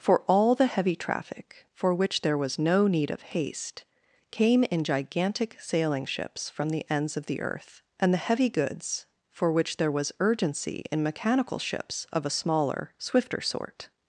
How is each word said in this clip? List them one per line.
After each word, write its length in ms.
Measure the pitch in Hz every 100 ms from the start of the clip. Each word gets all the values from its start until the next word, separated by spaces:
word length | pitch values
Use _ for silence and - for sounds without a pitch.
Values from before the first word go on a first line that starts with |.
For 220 | - 180 -
all 280 | 190 226
the 100 | 247
heavy 300 | 254 - 180
traffic, 720 | 165 - - - - - - _
for 180 | _ 185
which 280 | 175 190 -
there 160 | 160 147
was 200 | 135 -
no 300 | 156 185 208
need 240 | 165 147
of 100 | -
haste, 640 | - 175 143 - - - _ _ _ _ _
came 320 | - 226 247
in 200 | 254 170
gigantic 760 | 156 139 139 170 190 - 220 -
sailing 480 | - 170 160 139 131
ships 420 | - - - -
from 220 | - 151
the 120 | 156 -
ends 280 | 147 151 156
of 100 | 147
the 120 | 139
earth, 440 | - - - - _ -
and 120 | 185
the 140 | 180
heavy 240 | - 233 254
goods 600 | 165 139 - - - - _ _
for 180 | - 175
which 240 | 160 160
there 160 | - 156
was 220 | 143 143 -
urgency 640 | 202 233 165 156 - - -
in 140 | 156
mechanical 560 | 151 156 220 262 247 -
ships 480 | - - - - -
of 120 | 160
a 120 | 143 -
smaller 560 | 165 160 139 - - _
swifter 440 | - 254 - -
sort. 480 | - - - - - _